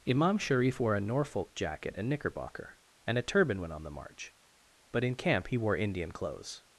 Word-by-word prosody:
Imam 165 +11 +5
Sharif 130 -7 +3
wore 110 -4 +3
a 100 - 0
Norfolk 140 +8 -2
jacket - - -4
and 100 +7 -3
knickerbocker 145 0 -5 0.3
and 115 +2 +1
a - - +3
turban 185 - +4
when 85 -2 -7
on 75 0 -10
the 75 - -10
march, 70 -2 -12 0.6
but 120 +1 +1
in 125 0 +2
camp 165 +6 +2
he 125 - 0
wore 110 -3 +2
Indian 95 -6 -2
clothes. - - -8
120 Hz, 195 wpm, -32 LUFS, 100-140 Hz, 0.6 s, Imam